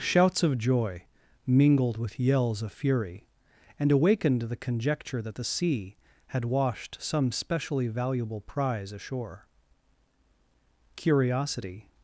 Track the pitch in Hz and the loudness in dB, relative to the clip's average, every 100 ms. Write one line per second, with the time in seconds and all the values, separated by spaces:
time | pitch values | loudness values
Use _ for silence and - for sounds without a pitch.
0 | - 180 180 - 165 131 117 127 110 90 | 2 4 4 4 0 2 2 2 0 -6
1 | _ _ _ _ - 127 143 139 123 113 | _ _ _ _ 4 6 8 6 2 -2
2 | 113 - 127 135 120 104 110 - 135 131 | -6 -2 2 2 0 -2 -6 -4 0 0
3 | 95 90 _ _ _ _ - - 143 139 | -2 -10 _ _ _ _ -20 -2 2 4
4 | 170 220 151 123 113 120 - 117 123 151 | 4 4 2 0 -2 -6 -4 -2 -2 -4
5 | - 123 110 110 117 - 175 123 95 - | -6 -6 -6 -8 -8 -2 -2 -2 -6 -16
6 | _ _ _ 131 120 135 131 113 - - | _ _ _ -4 -2 0 0 -4 -12 -12
7 | - 156 131 - - 165 - 139 120 113 | -4 0 0 -2 -4 -6 -2 -2 -2 -2
8 | 127 127 110 110 - 143 135 113 98 101 | -2 -2 -4 -8 -8 -4 -2 -2 -6 -12
9 | - 131 110 90 _ _ _ _ _ _ | -8 -8 -8 -12 _ _ _ _ _ _
10 | _ _ _ _ _ _ _ _ _ - | _ _ _ _ _ _ _ _ _ -4
11 | - 143 123 127 139 - 98 95 - _ | 2 4 2 0 -4 -6 -10 -12 -18 _